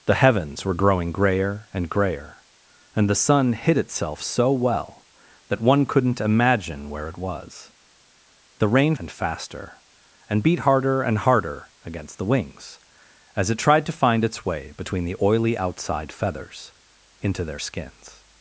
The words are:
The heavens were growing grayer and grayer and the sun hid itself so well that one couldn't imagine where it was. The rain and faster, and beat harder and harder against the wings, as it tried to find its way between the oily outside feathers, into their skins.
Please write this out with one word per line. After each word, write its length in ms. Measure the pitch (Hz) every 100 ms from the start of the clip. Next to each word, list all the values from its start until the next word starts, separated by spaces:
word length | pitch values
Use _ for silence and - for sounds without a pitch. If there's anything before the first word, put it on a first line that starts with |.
| -
The 80 |
heavens 500 | 101 135 110 76 69
were 80 | 95
growing 380 | 87 98 92 85
grayer 580 | 82 98 95 98 104 -
and 160 | 95 82
grayer 480 | 101 98 76 71 - _ _ _ _ _
and 160 | - 101
the 60 |
sun 380 | 101 - 143 127
hid 240 | 110 - 151
itself 440 | - - 78 76
so 300 | - - 123
well 540 | 135 123 110 - - _ _ - - _
that 140 | 101
one 240 | 117 139
couldn't 340 | 131 139 127 117
imagine 680 | 107 110 123 120 85 73 71
where 180 | 76 78
it 100 | 85
was. 540 | 92 76 - - - _ _ _ _ _ _ _ _ _
The 80 | 107
rain 280 | 127 147 151
and 140 | 85
faster, 680 | - 85 80 - - - - _ _ _ _ _
and 120 | 107
beat 200 | 147 170
harder 400 | 139 135 135 135
and 180 | 120 107
harder 540 | 127 120 82 71 - _
against 320 | 82 80 73 -
the 80 |
wings, 540 | 95 131 - 52 - - _ _ _ _ _
as 160 | - 95
it 80 | 113
tried 260 | - 151
to 80 | 156
find 300 | - 127 113
its 220 | 110 -
way 280 | 95 80 69 -
between 260 | 90 95
the 140 | 87 92
oily 360 | 98 113 113 110
outside 560 | 92 - - 78 76
feathers, 580 | - 101 73 76 - - _ _ _ _ _
into 240 | 101 92
their 160 | 80 73
skins. 680 | - - 69 - - - _ _